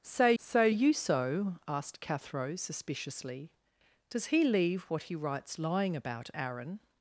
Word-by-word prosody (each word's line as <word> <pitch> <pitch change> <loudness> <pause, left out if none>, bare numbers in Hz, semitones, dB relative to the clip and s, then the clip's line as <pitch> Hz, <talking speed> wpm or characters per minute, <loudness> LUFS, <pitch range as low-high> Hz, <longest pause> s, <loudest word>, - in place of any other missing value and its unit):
"Say 245 -3 +5
say 230 -1 +5
you 255 +8 +6
so?" 180 - 0
asked 145 -1 -5
Cathro, 145 0 -5
suspiciously; 145 -3 -7 0.6
"does 235 -4 -3
he 315 +1 +5
leave 185 -6 +3
what 160 -2 -4
he 175 - -7
writes 145 -4 -5
lying 175 +2 0
about, 120 -3 -7
Aaron?" 130 - -6
160 Hz, 135 wpm, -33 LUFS, 140-205 Hz, 0.6 s, you